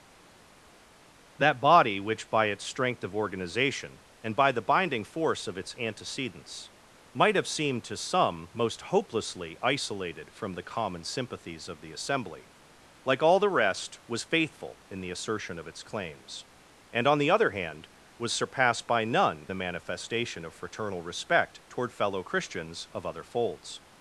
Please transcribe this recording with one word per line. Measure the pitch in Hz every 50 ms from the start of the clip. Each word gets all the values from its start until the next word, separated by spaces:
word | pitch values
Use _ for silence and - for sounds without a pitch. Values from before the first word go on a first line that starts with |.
| _ - - - - - - - - - - - - - - - - - - - - - - - - - - -
That | 135 151 147 123
body | 139 143 170 170 147 117 98 98
which, | 98 107 110 - - -
by | - 113 110
its | 104 104 - -
strength | - - - 127 123 120 - -
of | 95 95
organization, | 107 107 98 98 95 92 85 87 113 131 143 120 - - 67 65 - - - - - -
and | 110 107
by | 120 135 139
the | 127 117
binding | 104 - 143 170 190 175 139 110 98
force | - - 165 160 135 104 - -
of | 110 90 95
its | 90 - -
antecedents, | - 120 113 107 - - - - - 135 113 87 80 64 - - - - - - - - - - - - -
might | - 127 170 214 208
have | 180 139 -
seemed | - - 156 143 131 113 -
to | - 107
some | - - - - 185 160 107 87 82 82 -
most | - 113 120 113 - -
hopelessly | - - 175 196 - - - 110 - - - 92 87 82 85 -
isolated | - 123 143 135 - - 113 98 92 85 78 78 73 - -
from | - 113 98 90
the | 87
common | 90 - - 117 113 98 90 82 80
sympathies | - - 135 123 - 101 - - 90 85 80 - -
of | 85 -
the | 82 80
assembly, | 78 - - - 139 135 110 87 78 67 - - - - - - - - - - - - -
like | 131 135 127
all | 156 160 180 190
the | 208 202
rest | 180 135 110 95 90 - - - - - - -
was | 117 110 -
faithful | - - 165 160 139 - - - 65 57 - - -
in | 101 95
the | 92 90
assertion | 90 - - - 110 104 - - 90 82
of | 78 82
its | - -
claims, | - - - 110 95 82 71 - - - - - - - - - - - - - - -
and, | - 117 120
on | 139 151 147
the | 143 143
other | 185 220 220 139
hand, | 104 101 87 80 78 78 80 - - - - - - -
was | 117 113
surpassed | - - 123 - - - 127 120 117 - -
by | - 120 117 110
none | 113 131 180 196 117 82 76 76 -
the | 95
manifestation | 95 92 87 87 85 - - 90 87 - - 113 117 120 - - 92 82
of | 80 -
fraternal | - - 87 - - 110 104 95 87
respect | 80 87 85 - - - 170 151 95 - - - - -
toward | - - 123 117
fellow | - - 110 101 98 95
Christians | 90 - - 190 - - - 92 80 80 82 - - -
of | - 92 90
other | 87 78 82
folds. | 76 - - 120 117 101 78 - - - - - - - - -